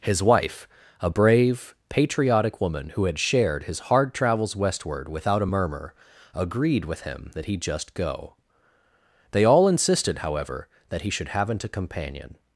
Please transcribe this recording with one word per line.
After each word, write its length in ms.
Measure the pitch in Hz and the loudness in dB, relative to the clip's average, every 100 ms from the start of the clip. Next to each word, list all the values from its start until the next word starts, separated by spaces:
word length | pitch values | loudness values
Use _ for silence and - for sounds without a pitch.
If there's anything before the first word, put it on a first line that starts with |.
His 220 | - 95 | -2 2
wife, 440 | 98 113 80 - - _ - _ | 4 4 2 -8 -20 _ -20 _
a 100 | 87 | -4
brave, 680 | 82 107 117 123 123 - _ _ | 4 6 6 4 0 -10 _ _
patriotic 720 | - 143 - 131 110 110 - | 0 0 2 2 4 2 -2
woman 300 | 95 73 71 | -2 -2 -6
who 140 | - | -2
had 140 | 92 78 | -2 0
shared 460 | - 131 101 73 | 0 2 2 0
his 160 | 76 80 | -6 -10
hard 320 | - 127 135 | 0 2 2
travels 420 | - 123 113 107 | 0 0 0 -2
westward 540 | 98 98 - 80 71 71 | -2 -2 -2 -8 -8 -8
without 340 | 78 101 101 | -6 -2 0
a 40 | |
murmur, 480 | 98 95 87 73 - _ _ - - | 0 0 -2 -4 -12 _ _ -20 -14
agreed 500 | - 92 117 156 127 | -6 -4 -2 0 0
with 160 | 78 80 | -2 -8
him 300 | - 65 73 | -8 -10 -10
that 140 | 78 78 | -10 -6
he 100 | 98 | -4
just 360 | - 76 - | -4 -6 -6
go. 420 | - 85 65 - _ _ _ _ _ _ _ _ _ _ | -6 -4 -6 -12 _ _ _ _ _ _ _ _ _ _
They 120 | 101 | 4
all 240 | 110 147 196 | 6 8 6
insisted, 520 | 175 - 185 - 80 | 4 2 2 0 -4
however, 480 | 80 73 73 65 - _ _ | -4 -4 -6 -10 -14 _ _
that 120 | 87 | -6
he 80 | 101 | -4
should 200 | - 82 | -6 -4
haven't 340 | 101 101 107 | -4 -2 -4
a 60 | 110 | -6
companion. 680 | - 90 - 71 69 64 - _ | -6 -6 -6 -8 -10 -14 -20 _